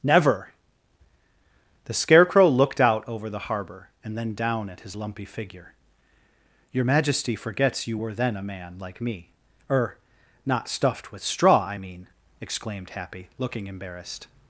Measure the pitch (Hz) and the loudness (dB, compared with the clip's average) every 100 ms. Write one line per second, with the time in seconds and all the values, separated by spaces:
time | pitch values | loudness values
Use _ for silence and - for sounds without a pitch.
0 | 135 165 147 101 - _ _ _ _ _ | 6 6 6 0 -6 _ _ _ _ _
1 | _ _ _ _ _ _ _ _ - 113 | _ _ _ _ _ _ _ _ -8 -6
2 | - 160 175 196 180 127 135 - 123 110 | 6 8 8 8 8 6 2 6 4 4
3 | 120 113 107 101 - 107 90 92 - _ | -4 -8 -6 -8 -4 -4 -4 -14 -20 _
4 | 110 110 113 107 117 113 101 90 101 101 | -10 -6 -6 -2 -2 -2 -6 -12 -14 -10
5 | 107 104 98 - 98 90 87 _ _ _ | -8 -10 -12 -10 -12 -14 -20 _ _ _
6 | _ _ _ _ _ _ _ 127 123 143 | _ _ _ _ _ _ _ -2 2 2
7 | 139 131 - 107 113 101 135 - - 110 | 2 -2 -2 -4 -6 0 0 0 -6 -6
8 | 113 104 123 101 98 95 87 90 92 92 | -6 -2 -2 -2 -8 -10 -12 -12 -12 -6
9 | 120 95 87 _ _ _ - 139 117 - | -8 -8 -14 _ _ _ -2 0 0 -6
10 | _ _ _ _ 135 127 - - 135 - | _ _ _ _ -2 -2 -2 0 0 0
11 | - 98 - - 185 135 92 101 95 90 | -14 -10 -8 2 6 6 2 -8 -10 -12
12 | 90 _ _ _ 104 - 110 98 90 98 | -18 _ _ _ -10 -8 -6 -8 -8 -10
13 | 87 95 87 - 127 117 98 95 92 87 | -10 -12 -16 -8 -6 -6 -8 -10 -10 -12
14 | 87 - - _ | -12 -16 -16 _